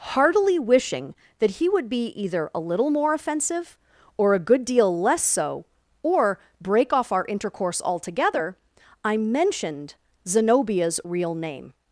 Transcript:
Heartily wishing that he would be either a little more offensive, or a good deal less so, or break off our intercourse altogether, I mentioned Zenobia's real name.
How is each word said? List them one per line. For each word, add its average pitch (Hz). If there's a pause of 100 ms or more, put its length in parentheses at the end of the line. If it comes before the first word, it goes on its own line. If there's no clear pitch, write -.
Heartily 349
wishing 214 (260)
that 208
he 320
would 370
be 240
either 180
a 175
little 170
more 294
offensive, 320 (400)
or 202
a 196
good 233
deal 214
less 254
so, 143 (360)
or 277 (200)
break 208
off 254
our 185
intercourse 202
altogether, 180 (500)
I 214
mentioned 220 (320)
Zenobia's 202
real 175
name. 139 (180)